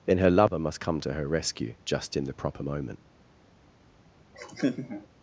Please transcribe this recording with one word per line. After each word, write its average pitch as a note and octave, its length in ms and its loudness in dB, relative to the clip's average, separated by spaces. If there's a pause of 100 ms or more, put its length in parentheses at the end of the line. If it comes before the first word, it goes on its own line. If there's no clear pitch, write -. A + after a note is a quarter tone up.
Then F#2 140 6
her F#2 120 8
lover F#2+ 260 6
must D#2 220 -2
come D#2+ 200 -2
to C#2+ 120 -4
her C#2+ 160 -2
rescue C#2+ 460 -2 (100)
just - 320 -4
in C#2 80 0
the C2+ 100 -6
proper - 300 -6
moment. C#2+ 380 -6 (2250)